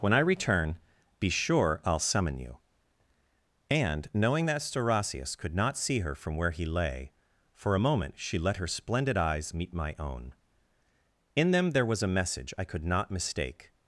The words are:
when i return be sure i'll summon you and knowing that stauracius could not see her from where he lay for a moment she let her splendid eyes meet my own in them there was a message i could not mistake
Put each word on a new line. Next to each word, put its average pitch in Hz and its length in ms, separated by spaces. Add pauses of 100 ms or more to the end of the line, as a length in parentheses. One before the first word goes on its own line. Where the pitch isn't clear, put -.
when 101 120
i 123 60
return 104 600 (400)
be 98 100
sure 90 560
i'll 80 140
summon 80 400
you 62 180 (1120)
and 80 460
knowing 131 320
that 147 160
stauracius 107 760
could 82 180
not 113 220
see 135 220
her 78 160
from 78 200
where 85 140
he 82 160
lay 78 460 (420)
for 101 220
a 95 40
moment 104 400
she - 220
let 92 180
her 92 100
splendid 127 500
eyes 78 360
meet 85 200
my 76 260
own 64 340 (1000)
in 165 160
them 180 200
there 135 140
was 113 160
a 104 60
message 90 500
i 95 60
could 82 220
not 90 260
mistake - 600 (160)